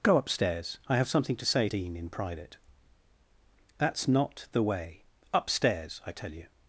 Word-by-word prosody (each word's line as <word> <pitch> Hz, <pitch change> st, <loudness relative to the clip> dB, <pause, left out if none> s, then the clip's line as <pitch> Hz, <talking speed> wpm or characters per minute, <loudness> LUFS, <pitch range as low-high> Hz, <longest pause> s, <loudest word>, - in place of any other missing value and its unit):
Go -, -, +8 dB
upstairs; 85 Hz, -1 st, -1 dB
I 130 Hz, -, +3 dB
have 130 Hz, 0 st, +3 dB
something 140 Hz, -5 st, +2 dB
to 120 Hz, +1 st, -10 dB
say 110 Hz, -2 st, +4 dB
Dean 90 Hz, -4 st, -4 dB
in 85 Hz, 0 st, -8 dB
private. 90 Hz, -4 st, -8 dB, 1.2 s
That's -, -, 0 dB
not 135 Hz, +2 st, +2 dB
the 120 Hz, -, +3 dB
way: 90 Hz, -7 st, -3 dB, 0.3 s
upstairs, 80 Hz, -1 st, +1 dB
I -, -, -7 dB
tell -, -, -10 dB
you! 80 Hz, +1 st, -14 dB
95 Hz, 160 wpm, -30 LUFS, 85-120 Hz, 1.2 s, Go